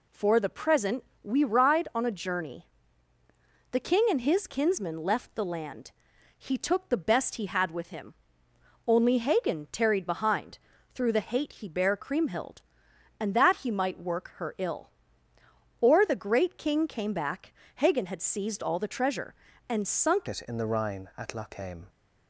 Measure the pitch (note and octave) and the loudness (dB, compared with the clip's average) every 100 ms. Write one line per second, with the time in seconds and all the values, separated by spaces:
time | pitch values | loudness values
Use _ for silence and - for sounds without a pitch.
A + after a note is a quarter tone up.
0 | _ - G#3 A3+ G3 - - D4+ G3+ F3 | _ -2 2 2 2 -4 2 2 2 -4
1 | _ _ G3+ C4 C4+ A3 C4 D#4+ E4+ A#3 | _ _ -2 0 2 4 4 4 0 -2
2 | A#3+ F#3 F#3 F3+ D3+ - - _ _ _ | -2 -4 -4 -4 -6 -12 -18 _ _ _
3 | _ _ _ _ _ _ _ C4 - F#4 | _ _ _ _ _ _ _ -4 2 4
4 | A#4 C#4+ A#3+ F#4+ - - D4+ F#4+ F#3 D#3+ | 4 2 2 2 0 0 0 0 -4 -4
5 | E3 A#3+ - - F#3+ E3+ D3+ A2+ - _ | 0 -2 -2 -6 -4 -4 -6 -12 -18 _
6 | _ _ _ _ - - - F#4 _ G#3+ | _ _ _ _ -4 -4 0 -2 _ -4
7 | E3 A#3 - - G3 F#3+ F#3 E3+ E3+ D#3+ | 2 2 2 -4 -2 0 0 -2 -8 -12
8 | G#2+ - _ _ _ _ _ _ - A#3 | -14 -20 _ _ _ _ _ _ 2 4
9 | A#3 B3+ A#3 G#4 E4+ D#3+ D3+ - A3+ G3+ | 6 2 2 2 2 -4 -8 0 2 2
10 | F3 E3+ A3 F3+ D#2+ - _ _ _ - | -2 -2 0 0 -4 -20 _ _ _ -2
11 | A#3+ G#3+ - B3 D4 - G3 D#3 F#3 G3+ | 0 0 -2 -4 -4 -10 -8 -2 0 -2
12 | - C#4+ D#4 E3+ - - _ _ _ _ | -4 -2 -2 -4 -8 -14 _ _ _ _
13 | _ _ G#3 G3+ D4 F#4+ B3 G3 F#3+ - | _ _ -2 4 4 4 -2 -2 -2 -4
14 | F3 E3+ - - D#3+ - F#3 C#3 - _ | -4 -4 -6 -8 -8 -4 -4 -4 -10 _
15 | _ _ _ _ _ _ _ _ A#3 D#4+ | _ _ _ _ _ _ _ _ 6 6
16 | G#4 A3+ G3+ A#3+ F4 - D4+ D4 D#4+ - | 6 0 2 2 2 -2 -2 0 -2 -2
17 | G#3 F3 C#3+ F3 - _ - - D#4 C4+ | -4 -2 -4 -6 -12 _ -20 0 2 2
18 | F3+ F#3 - G#3+ G3+ G3 E3 E3+ F#3 - | -4 -4 -2 -2 -4 -4 -4 -2 -4 -2
19 | C4 G#3 - - - _ - A3+ G3+ - | -2 -2 -8 -14 -20 _ -6 -2 0 2
20 | D#4 G4 - - - A#2 A2 A2 G#2+ G2 | 2 0 -2 -8 -6 -4 -2 -2 -2 -6
21 | F#2+ - A2+ A2+ G#2+ - F#2+ F2 F#2 _ | -12 -12 -10 -10 -12 -12 -10 -12 -16 _
22 | _ _ | _ _